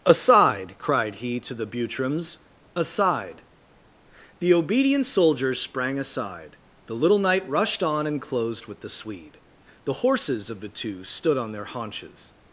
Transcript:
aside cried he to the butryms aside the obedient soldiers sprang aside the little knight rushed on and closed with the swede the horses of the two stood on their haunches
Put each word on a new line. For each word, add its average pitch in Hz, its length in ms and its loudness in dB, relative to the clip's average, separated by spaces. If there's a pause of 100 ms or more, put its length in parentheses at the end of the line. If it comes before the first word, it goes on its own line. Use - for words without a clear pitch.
aside 160 720 6
cried 113 360 -2
he 120 260 -4
to - 120 -6
the 117 140 -6
butryms 127 720 -4 (360)
aside 160 680 0 (960)
the 175 140 4
obedient 254 520 2
soldiers 135 560 2
sprang 131 380 -4
aside 95 580 -4 (300)
the 117 80 -8
little 175 240 4
knight 190 280 2
rushed 175 360 0
on 151 240 -2
and 147 140 -4
closed 117 460 -4
with 101 140 -14
the 107 80 -12
swede 85 520 -6 (440)
the 135 100 -2
horses 143 560 0
of 101 100 -10
the 104 80 -10
two 95 340 -6
stood 147 340 0
on 113 140 -6
their 104 140 -10
haunches - 680 -12 (180)